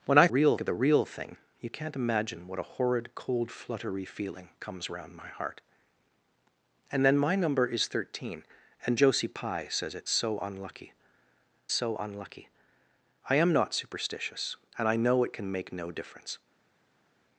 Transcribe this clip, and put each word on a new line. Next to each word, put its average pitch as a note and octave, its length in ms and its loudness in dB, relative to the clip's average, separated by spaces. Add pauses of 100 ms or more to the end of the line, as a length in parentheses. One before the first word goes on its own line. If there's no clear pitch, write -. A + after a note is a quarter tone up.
When C#3+ 120 6
I E3 100 10
real C3+ 340 6
of G2+ 60 -2
the F#2+ 80 2
real B2+ 320 4
thing - 300 -10 (240)
you A#2+ 100 -6
can't D3+ 260 -8
imagine A2 520 -2
what F#2 100 -6
a - 180 -8
horrid B2 380 0
cold A#2 380 -2
fluttery G2 540 -6
feeling F2+ 420 -8 (120)
comes F#2 300 -8
round F2 240 -8
my E2 140 -14
heart. - 320 -6 (1300)
And C3+ 140 4
then C#3 100 8
my D3 200 2
number C#3+ 320 2
is A#2+ 180 -2
thirteen G2+ 560 -6 (440)
and A#2+ 120 2
Josie C3 300 4
Pye F2+ 420 -6
says E2 240 -4
it's - 180 -8
so A2 280 -2
unlucky G2 540 -8 (760)
so A#2 260 0
unlucky. G2+ 520 -8 (800)
I C3+ 80 4
am E3+ 160 6
not B2+ 220 2
superstitious - 840 -6 (220)
and A2+ 100 2
I A2+ 80 2
know B2 260 4
it A#2+ 120 0
can G2 180 -6
make F#2 180 -4
no F2 200 -6
difference. - 500 -10 (1000)